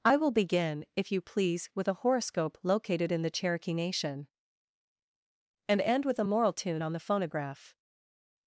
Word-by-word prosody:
I 275 - +8
will 300 -1 +2
begin, 175 - +1
if 195 +1 -2
you 190 -2 +1
please, 175 -2 -1
with 195 -1 -3
a 190 -2 0
horoscope 230 - +1
located 185 -3 +1
in 170 -1 +1
the 165 - 0
Cherokee 170 0 -2
Nation; 160 -5 -2 1.4
and 205 -1 +5
end 245 +8 +2
with 260 -2 0
a 215 - +2
moral 210 -1 +3
tune 165 -3 -3
on 160 0 -3
the 170 - -4
phonograph. 155 -8 -3
180 Hz, 165 wpm, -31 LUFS, 165-205 Hz, 1.4 s, I